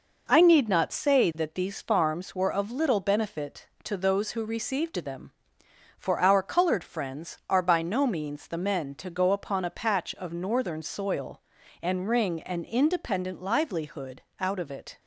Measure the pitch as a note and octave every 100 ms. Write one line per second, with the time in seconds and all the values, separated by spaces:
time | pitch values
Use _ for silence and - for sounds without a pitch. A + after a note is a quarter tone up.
0 | _ _ - C#4 F4 D#4+ A3 F3+ D#3 -
1 | D4 C#4 F#3+ D#3 D#3 - F#3+ - - G3+
2 | D#3 D#3+ F#3 F#3 F#3+ G3 G#3 B3 D#4 G#3
3 | G3 G#3 G#3+ - C#3+ - - _ - F#3+
4 | F#3+ F#3+ G#3+ A3+ A3 A3+ - C4 D#4+ F#3
5 | C#3 C3 C3+ _ _ _ _ _ _ _
6 | - E3+ F#3 G3 F#3+ - F4+ G#3 - -
7 | C3+ C3+ E3 - - F#3+ F3+ E3 E3 A3+
8 | C#4 E3+ D3+ D3 - E3+ F#3+ F#3+ C#3 C#3
9 | F#3 E3+ F#3 G3 - F#3+ F3+ - F3+ F3+
10 | - - F3+ E3+ F#3 A#3+ G#3 D#3 D#3 -
11 | G3 D#3+ C3+ C3+ _ _ - - F3 F#3
12 | F#3+ A#3+ G3+ E3 - F3 - A#3 D4+ F4+
13 | - F#3 F#3 F3+ F3+ A#3+ D#4 F3 D3+ -
14 | C3 C3 _ _ F#3+ G3 D3 C3+ - -